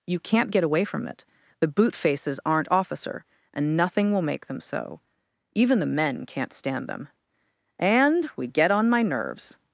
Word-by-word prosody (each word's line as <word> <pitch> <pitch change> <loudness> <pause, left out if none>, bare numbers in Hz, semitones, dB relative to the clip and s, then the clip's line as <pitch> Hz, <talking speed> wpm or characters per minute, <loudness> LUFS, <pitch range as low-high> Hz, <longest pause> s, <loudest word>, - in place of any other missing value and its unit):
You 180 0 -3
can't 225 +4 +1
get 195 -4 +3
away 160 +2 +2
from 205 - -5
it - - -14 0.4
the 165 - +4
boot 210 +10 +2
faces 140 0 -1
aren't 155 +1 0
officer, 185 +1 -1 0.3
and 150 +2 -1
nothing 200 +4 +2
will 195 -3 +1
make 150 - -4
them - - -8
so... - - -8 0.5
even 245 +2 +4
the - - -1
men 150 -2 -1
can't - - -6
stand - - -6
them. - - -9 0.7
And 280 - +4
we 125 - -6
get 155 +9 +3
on 215 +3 +3
my 240 0 +4
nerves.... 220 - -4
185 Hz, 180 wpm, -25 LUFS, 155-220 Hz, 0.7 s, the